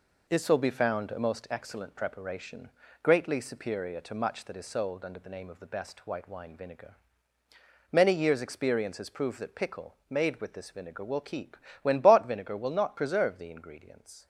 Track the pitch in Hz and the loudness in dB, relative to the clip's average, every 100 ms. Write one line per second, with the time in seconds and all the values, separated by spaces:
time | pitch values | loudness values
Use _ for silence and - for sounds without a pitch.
0 | _ _ _ 165 - 147 131 120 117 107 | _ _ _ 0 6 6 4 4 2 2
1 | 104 107 117 110 - 120 - 113 95 - | -2 0 0 -2 -6 -6 -6 -10 -10 -6
2 | 98 - 95 92 - 90 87 _ - - | -6 -4 -8 -8 -10 -14 -16 _ -20 -2
3 | 143 170 - 139 - 120 120 104 90 85 | 4 4 4 -4 -4 -8 -4 -4 -4 -8
4 | - 107 113 - - 92 - 120 101 92 | -8 -4 -4 -4 -12 -12 -6 -4 -4 -6
5 | 92 90 95 95 92 85 92 101 90 - | -12 -12 -12 -12 -12 -16 -10 -8 -8 -14
6 | - 90 - 95 85 80 90 82 - - | -8 -8 -8 -14 -14 -14 -14 -14 -18 -20
7 | _ _ _ _ _ - - _ _ 160 | _ _ _ _ _ -20 -20 _ _ 6
8 | 190 180 156 131 123 - 131 117 104 92 | 6 6 4 2 -2 -2 0 2 0 -6
9 | 101 - 135 110 90 - 190 - 82 _ | -12 -4 -4 -4 -12 -6 -6 -6 -14 _
10 | _ 139 160 127 104 98 - 98 85 82 | _ 0 0 -2 -10 -10 -12 -12 -12 -10
11 | 101 143 - 151 - - - - 139 135 | -6 -6 -4 -8 -8 -18 -20 -2 2 8
12 | 180 220 120 104 95 104 123 170 208 - | 10 10 6 -6 -4 -4 -2 -2 -2 -2
13 | 143 190 147 90 85 80 80 73 - - | -2 0 0 -2 -14 -14 -16 -18 -20 -20
14 | - - | -20 -20